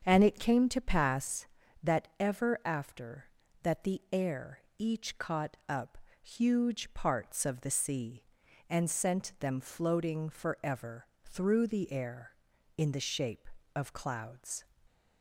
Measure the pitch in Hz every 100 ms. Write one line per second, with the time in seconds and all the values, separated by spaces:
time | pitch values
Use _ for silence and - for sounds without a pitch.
0 | - 185 208 - - 240 247 262 - 175
1 | 139 135 - - - - _ - 156 160
2 | - _ 202 196 240 233 - 156 143 -
3 | 120 135 - _ _ _ 175 160 190 190
4 | _ 190 185 135 127 135 _ _ 220 226
5 | - - - 160 151 - - 143 - -
6 | - _ - - 240 240 240 226 - -
7 | 165 123 - - 147 127 143 - - 135
8 | 117 120 - _ _ - - 170 170 -
9 | 185 185 - - 139 131 - - 165 170
10 | 165 156 156 - 165 147 151 127 117 117
11 | - _ - - 190 220 233 214 175 135
12 | 120 120 117 _ _ _ _ - 151 139
13 | - - 127 104 - - _ 143 135 -
14 | 143 117 110 127 - - - _ _ _
15 | _ _